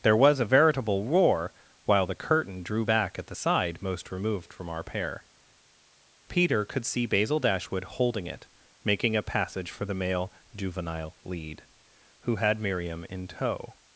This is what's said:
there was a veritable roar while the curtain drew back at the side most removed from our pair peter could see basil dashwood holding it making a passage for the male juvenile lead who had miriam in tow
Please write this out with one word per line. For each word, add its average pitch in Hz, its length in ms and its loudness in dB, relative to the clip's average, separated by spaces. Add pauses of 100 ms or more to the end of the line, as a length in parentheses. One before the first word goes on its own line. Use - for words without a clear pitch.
there 110 120 6
was 135 240 6
a 123 60 2
veritable 117 600 4
roar 120 480 2 (320)
while 98 220 4
the 90 80 -4
curtain 98 480 -2
drew 107 220 -2
back 110 360 0
at 90 80 -10
the - 80 -12
side 101 480 -2
most 95 300 -4
removed 95 420 -4
from 87 160 -12
our 82 140 -6
pair 85 420 -6 (1040)
peter 139 360 2
could 117 200 -4
see 120 220 -2
basil 117 320 2
dashwood 95 460 0
holding 113 420 -2
it - 200 -12 (360)
making 110 340 2
a 104 60 0
passage 95 480 -4
for - 140 -8
the 98 100 -4
male 92 380 -2 (220)
juvenile 85 680 -6
lead 80 380 -8 (580)
who 120 140 -2
had 107 240 0
miriam 87 500 -4
in 92 180 -8
tow - 480 -6 (220)